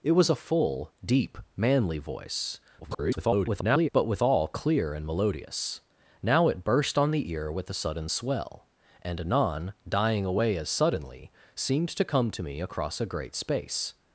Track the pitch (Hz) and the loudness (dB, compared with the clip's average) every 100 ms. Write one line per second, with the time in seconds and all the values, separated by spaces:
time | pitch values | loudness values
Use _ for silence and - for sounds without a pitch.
0 | 143 170 170 135 - 165 98 65 76 _ | 4 4 6 2 2 2 2 0 -6 _
1 | 90 131 - - - - 113 139 95 78 | 2 2 2 -6 -12 0 4 4 2 -2
2 | 71 65 - - - - _ - - - | -6 -8 -6 -6 -6 -10 _ -18 -10 -2
3 | - - 117 104 95 101 104 139 165 - | 0 2 2 2 2 2 2 4 4 2
4 | 98 101 123 135 80 - 151 156 78 76 | 2 2 4 4 2 0 0 2 0 -2
5 | 76 82 104 71 - - - - _ _ | -2 2 2 0 -8 -8 -8 -10 _ _
6 | _ _ 104 143 170 - 98 127 139 - | _ _ 2 4 4 2 2 2 2 2
7 | 147 156 82 80 78 85 - - 82 78 | 2 0 -2 -4 -4 -4 -6 -4 -4 -4
8 | 78 - 120 127 - - _ _ _ - | -4 -4 -2 -4 -4 -12 _ _ _ -10
9 | 87 87 82 127 110 76 90 - - 98 | -6 -4 0 2 2 -2 -6 -10 -2 0
10 | 110 107 95 92 113 90 78 - 160 87 | 2 2 0 2 2 0 -2 0 0 0
11 | 67 64 67 _ - - - 139 170 - | -6 -14 -18 _ -18 -10 -2 0 0 -2
12 | 185 139 117 - 80 69 90 - 76 - | 0 2 0 -2 -6 -6 -6 -4 -4 -4
13 | 90 82 65 - - 143 - - - - | -4 -4 -6 -8 -4 -4 -4 -8 -8 -12
14 | _ | _